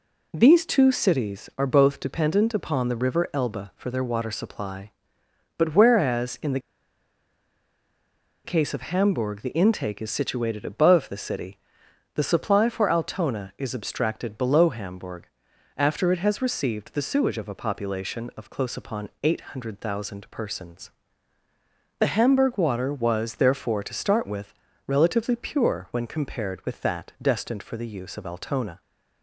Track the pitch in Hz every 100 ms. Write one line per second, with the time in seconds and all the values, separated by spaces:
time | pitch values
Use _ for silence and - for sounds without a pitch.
0 | _ _ _ 156 240 330 - - 262 254
1 | - 139 104 101 - - 139 143 139 -
2 | 131 - 151 196 226 190 - 143 123 117
3 | 127 151 175 147 123 104 98 _ 127 127
4 | 127 117 110 - 110 - 98 95 101 _
5 | _ _ _ _ _ - 160 151 233 233
6 | 139 120 123 - 151 131 _ _ _ _
7 | _ _ _ _ _ _ _ _ _ _
8 | _ _ _ _ - 170 147 131 - 180
9 | 202 147 107 104 127 156 202 - 117 104
10 | 110 - 139 123 117 107 101 107 156 180
11 | - 101 - 98 92 - _ _ _ _
12 | _ - 143 160 - 202 233 - 196 170
13 | 156 - 160 110 98 _ 131 120 - -
14 | 113 107 117 107 127 147 175 110 95 92
15 | 90 87 - _ _ _ _ - 143 -
16 | 180 180 196 208 262 - 131 107 - -
17 | - 285 196 110 104 98 117 101 98 95
18 | 95 117 120 - - - 127 - - 107
19 | 104 _ 147 175 - 135 117 104 110 101
20 | 104 101 - - 107 - 87 82 - _
21 | _ _ _ _ _ _ _ _ _ _
22 | 151 165 247 269 262 233 160 117 131 143
23 | 117 110 117 - 131 139 - 104 101 -
24 | - 220 - 101 101 _ _ _ - 139
25 | 170 226 220 240 - 294 180 87 92 120
26 | 117 156 139 - 101 95 - - 113 87
27 | - _ 139 117 - 107 - 113 117 101
28 | 92 - 92 87 - 139 107 85 _ _
29 | _ _